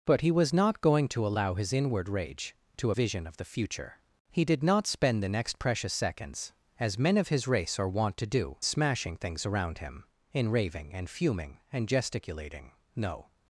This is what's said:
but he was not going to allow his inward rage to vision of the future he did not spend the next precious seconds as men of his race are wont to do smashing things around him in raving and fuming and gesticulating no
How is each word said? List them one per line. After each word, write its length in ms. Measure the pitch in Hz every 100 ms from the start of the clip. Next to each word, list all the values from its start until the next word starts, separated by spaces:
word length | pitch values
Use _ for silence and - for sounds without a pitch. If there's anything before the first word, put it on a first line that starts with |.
but 160 | - 135
he 100 | 160
was 220 | 170 151
not 280 | 170 208 214
going 260 | 160 151 139
to 160 | -
allow 280 | 104 107 98
his 200 | 90 98
inward 360 | 131 139 107 92
rage 460 | 98 87 - - _ _ -
to 140 | 117
vision 340 | 104 113 98 80
of 100 | -
the 80 |
future 520 | - - 104 - 65 - _ _ _
he 140 | -
did 180 | 165 156
not 240 | 156 202 -
spend 360 | - 139 110
the 60 | 98
next 300 | 107 - -
precious 340 | 131 113 95
seconds 600 | - 98 - 71 - - _ _ _
as 200 | 113 101
men 180 | 151 202
of 120 | 175
his 180 | 143 127
race 320 | 120 82 -
are 100 | 95
wont 280 | 98 107 -
to 100 | 104
do 300 | 131 73 65
smashing 560 | - - 151 123 - 85
things 280 | 92 82 104
around 340 | 101 85 78
him 260 | 73 90 - _ _
in 180 | 139 113
raving 440 | 117 95 78 73
and 160 | 92 90
fuming 500 | - 170 95 73 71 _
and 160 | 135 110
gesticulating 840 | 131 - 117 - 78 76 73 65 _ _ -
no 320 | 101 78 - _